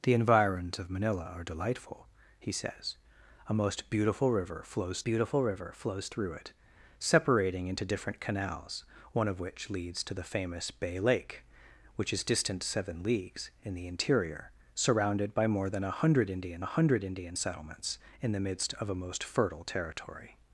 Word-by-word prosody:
"The 125 - +7
environs 105 -7 +5
of 95 -2 -7
Manila 95 -2 0
are 85 0 -10
delightful," 85 - -5 0.3
he - - -5
says. - - -4 0.5
"A - - -2
most 105 -2 +1
beautiful 110 +4 +3
river 90 -7 -1
flows 90 0 -3
beautiful 115 +4 +3
river 95 -7 -2
flows - - -4
through - - -3
it, - - -12 0.5
separating 95 -1 +5
into 95 - -2
different - - -3
canals, 100 -6 -4 0.3
one 110 -3 +3
of 95 -2 -3
which 90 +4 -7
leads 85 -3 -3
to 100 - -7
the 90 - -7
famous 90 -5 -3
Bay 90 +1 -5
Lake, 125 +5 +2 0.5
which - - -1
is - - 0
distant 95 -3 +2
seven 85 0 -2
leagues 110 -6 -1
in 100 - -6
the 90 0 -8
interior, 90 0 +1 0.2
surrounded 100 0 +3
by 110 +1 +4
more 100 -3 +2
than 95 -1 -2
a 95 - -2
hundred 140 -10 +5
Indian 90 -1 -6
a 95 - -4
hundred 145 -10 +5
Indian 90 -2 -6
settlements 80 -4 -3 0.2
in 115 -4 0
the 100 - -1
midst 95 -3 0
of 110 -2 -5
a 95 - -1
most 90 0 -4
fertile - - 0
territory. - - -7
95 Hz, 170 wpm, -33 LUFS, 90-110 Hz, 0.5 s, The